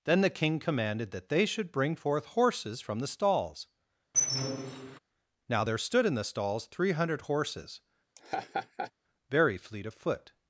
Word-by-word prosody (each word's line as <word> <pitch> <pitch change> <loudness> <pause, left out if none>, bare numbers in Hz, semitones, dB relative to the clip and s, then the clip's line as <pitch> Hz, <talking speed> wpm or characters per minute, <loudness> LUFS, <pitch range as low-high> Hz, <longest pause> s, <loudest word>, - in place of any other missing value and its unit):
Then 170 +5 +5
the 190 -2 +5
king 155 -1 0
commanded 115 - -2
that 95 -1 -11
they 165 +8 +5
should 215 -4 -3
bring 135 +4 0
forth 145 -1 -1
horses 215 - +1
from 105 +1 -6
the 140 - -3
stalls. 185 - 0 1.8
Now 105 - +2
there 110 0 0
stood 245 - +3
in 140 - +2
the 105 - -2
stalls 105 +1 -3
three 180 +11 0
hundred 160 -3 -1
horses, 145 0 -3 1.5
very - - +4
fleet 105 0 -11
of 110 - -10
foot. - - -5
145 Hz, 150 wpm, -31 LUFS, 110-170 Hz, 1.8 s, Then